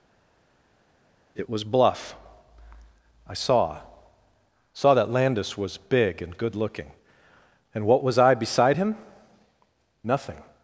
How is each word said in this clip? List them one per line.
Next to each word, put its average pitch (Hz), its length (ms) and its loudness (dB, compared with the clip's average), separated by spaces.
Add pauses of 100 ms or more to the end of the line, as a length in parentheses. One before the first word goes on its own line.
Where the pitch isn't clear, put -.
(1400)
"It - 120 -10
was 107 160 -6
bluff. 113 520 0 (1120)
I 101 60 -12
saw 92 460 0 (920)
saw 139 200 4
that 110 180 2
Landis 127 460 -2
was 98 220 -8
big 110 420 0
and 87 160 -12
good 113 180 -6
looking. 104 360 -8 (840)
And 107 120 -4
what - 160 4
was 127 160 0
I 127 160 6
beside 120 420 2
him? 208 220 -2 (1040)
Nothing. 107 420 -4 (180)